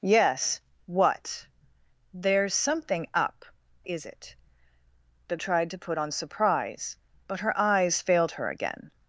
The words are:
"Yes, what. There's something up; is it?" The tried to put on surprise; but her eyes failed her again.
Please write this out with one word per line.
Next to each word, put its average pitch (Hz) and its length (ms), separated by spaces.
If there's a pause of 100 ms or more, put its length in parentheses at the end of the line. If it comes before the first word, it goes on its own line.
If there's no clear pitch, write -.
"Yes, 190 560 (280)
what. - 580 (640)
There's 196 440
something 277 580
up; - 320 (420)
is 170 200
it?" - 280 (920)
The 170 100
tried 170 340
to 185 100
put 165 160
on 151 140
surprise; 151 840 (320)
but 190 120
her 214 180
eyes 196 460
failed 170 300
her 117 180
again. - 400 (180)